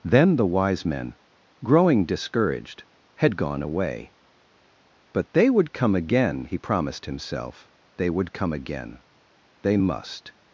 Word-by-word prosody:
Then 160 +9 +6
the 115 -8 +3
Wise 95 +1 +1
Men, 65 -8 -4 0.5
growing 155 - +5
discouraged, - - -3 0.3
had - - +2
gone 70 0 -3
away. 80 +5 -5 1.0
But - - -3
they 250 - +6
would 195 -10 +3
come 120 -6 +2
again, 90 - +1
he - - -5
promised - - -3
himself. 70 -2 -9 0.3
They 90 -1 0
would 90 +1 -2
come 95 -4 -3
again. 70 -4 -9 0.6
They 100 +1 +2
must. 95 -2 -2
95 Hz, 130 wpm, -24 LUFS, 80-125 Hz, 1.0 s, Then